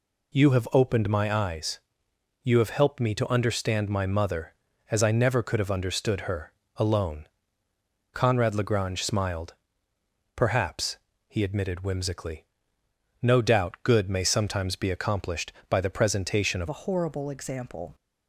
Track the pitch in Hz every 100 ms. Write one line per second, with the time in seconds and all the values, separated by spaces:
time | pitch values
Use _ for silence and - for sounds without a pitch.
0 | _ _ _ 135 143 127 117 135 127 120
1 | 104 104 104 107 95 82 - - _ _
2 | _ _ _ _ 127 120 107 - 143 -
3 | 117 104 - 123 117 - - 107 101 98
4 | 95 101 101 85 - _ _ _ _ 110
5 | 107 113 127 123 - 110 98 95 92 -
6 | - 95 - 82 - _ _ - 110 107
7 | 90 76 - _ _ _ _ _ _ _
8 | _ - 127 127 113 104 101 104 92 92
9 | - 101 92 82 85 _ _ _ _ _
10 | _ _ _ - 117 127 113 - - -
11 | _ _ _ 113 98 104 95 90 95 92
12 | 90 87 82 80 _ _ _ _ _ _
13 | _ _ 120 127 113 110 90 - - 113
14 | 95 95 90 113 104 101 92 - 98 87
15 | - 101 - 85 - - _ 104 92 -
16 | 107 104 92 107 98 95 87 - - 180
17 | 165 147 143 135 - 131 123 80 85 -
18 | _ _